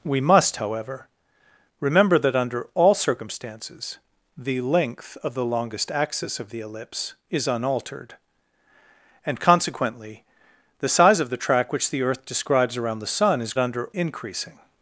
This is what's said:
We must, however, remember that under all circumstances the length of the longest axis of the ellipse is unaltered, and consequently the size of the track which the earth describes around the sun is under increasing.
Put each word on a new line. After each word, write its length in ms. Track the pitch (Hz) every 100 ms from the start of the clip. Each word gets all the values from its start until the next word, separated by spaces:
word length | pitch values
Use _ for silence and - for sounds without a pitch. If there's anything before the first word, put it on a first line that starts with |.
We 180 | - 135
must, 340 | 143 185 -
however, 520 | - 107 110 113 131 - _ _ _ _ _ _ _
remember 380 | 139 165 202 170
that 180 | 139
under 320 | 127 123 120 -
all 220 | - 175
circumstances 1040 | 202 - 123 107 - 120 110 - - - - _ _ _
the 260 | - 131 127
length 540 | 123 170 135 - - -
of 140 | 143
the 100 | 127
longest 460 | 120 117 117 107 -
axis 480 | 147 151 - - -
of 100 | 104
the 100 | 113
ellipse 540 | 107 107 117 - - - _
is 180 | 151 135
unaltered, 680 | 120 127 127 - 135 120 - _ _ _ _ _ _ _ _ _ _
and 160 | - 127
consequently 840 | - 175 170 131 120 120 107 110 _ _ _ _ _ _
the 100 | 131
size 300 | - 175 170
of 100 | 127
the 80 | 120
track 340 | - 127 120
which 200 | 135 -
the 100 | 139
earth 240 | 127 127
describes 520 | - 123 - 131 123 120
around 200 | 117 110
the 80 | 107
sun 340 | - 208 139
is 120 | 113 131
under 320 | 123 120 123 190
increasing. 640 | 165 - 107 90 - - _ _